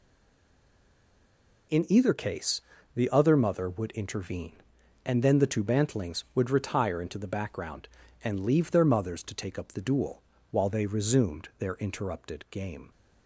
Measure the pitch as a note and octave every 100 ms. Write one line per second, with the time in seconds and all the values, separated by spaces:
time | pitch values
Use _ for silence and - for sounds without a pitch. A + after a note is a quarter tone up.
0 | _ _ _ _ _ _ _ _ _ _
1 | _ _ _ _ _ _ _ D#3 E3+ G#3
2 | B3+ D3 G#2 F#2 - - _ - _ A#2+
3 | B2 C3+ D3+ D3+ A2 F#2 F2+ F#2 A2 -
4 | G2 G#2+ F#2 F2 E2 - _ _ _ _
5 | - B2 C#3 C#3+ C#3 - G2+ B2+ D3+ G#2+
6 | F2 - - - B2 C3+ - D3 A2 F2
7 | F2 G2+ G2 G#2 G#2 - E2 C#2 - -
8 | - _ A#2 G2+ G2+ D3+ D#3+ F3 D#3 A2+
9 | F2+ E2+ - - F#2+ - - - G2 C#3
10 | D#2+ - _ _ _ A2 G2 G#2+ G#2 G#2+
11 | G#2 C3 G#2 D2+ - _ F#2+ F#2 G#2 -
12 | G2 D#2+ - D2+ - G2+ F#2+ C#2+ C2+ _
13 | _ _